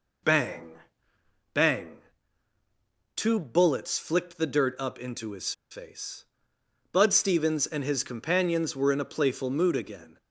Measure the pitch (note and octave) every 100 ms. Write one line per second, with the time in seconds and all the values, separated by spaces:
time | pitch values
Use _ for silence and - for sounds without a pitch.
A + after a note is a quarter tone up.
0 | _ _ D#3+ D#3 A#2 - - - - _
1 | _ _ _ _ _ - D#3 A#2 E2 D2+
2 | _ _ _ _ _ _ _ _ _ _
3 | _ - A3 A3+ C3+ D#3+ F3+ B2 - -
4 | - E3 F3 - D#3 C#3+ C3 B2+ C3+ -
5 | B2+ A#2 A2 G2 - - _ G2+ E2 -
6 | - - _ _ _ _ _ _ _ F3+
7 | G#3 - G3+ E3+ D#3 D#3 - D3+ C3+ C3+
8 | - A#2 D3+ F3+ F3+ E3 E3 C3+ C#3 C#3
9 | C#3 - C#3+ - C3 C#3 F3+ C#3 G#2+ G2
10 | D#2+ D#2+ _